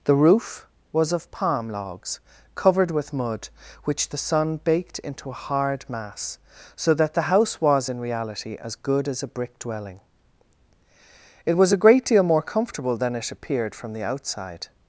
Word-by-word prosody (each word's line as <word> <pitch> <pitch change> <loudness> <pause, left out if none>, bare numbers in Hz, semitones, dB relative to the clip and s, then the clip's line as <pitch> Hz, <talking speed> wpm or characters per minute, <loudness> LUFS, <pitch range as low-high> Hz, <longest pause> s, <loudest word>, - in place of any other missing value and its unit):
The 145 - +6
roof 165 +10 +4 0.2
was 160 +1 +2
of 170 - -3
palm 115 -1 -2
logs, 100 -4 -7 0.4
covered 190 -1 +4
with 150 -2 -3
mud, 120 -5 -4 0.3
which 150 0 -1
the 145 - -8
sun 155 +2 0
baked 170 +2 0
into 140 -1 -10
a - - -8
hard 140 0 -2
mass, 110 -5 -7 0.4
so 160 - +3
that 155 0 +2
the 170 - +1
house 200 +6 +3
was 140 -4 +4
in 125 -1 -5
reality 115 -3 -5
as 115 -2 -7
good 140 +1 -1
as 135 -2 -3
a 140 - -6
brick 125 0 -8
dwelling. 105 -5 -8 1.5
It 170 - +2
was 190 +2 +6
a - - +5
great 225 +6 +8
deal 210 -5 +6
more 160 -3 +4
comfortable 155 - -2
than 125 0 -2
it 115 -2 -4
appeared 120 -8 -4
from 115 -2 -10
the 110 -1 -7
outside. 95 -10 -6
140 Hz, 175 wpm, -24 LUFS, 115-160 Hz, 1.5 s, great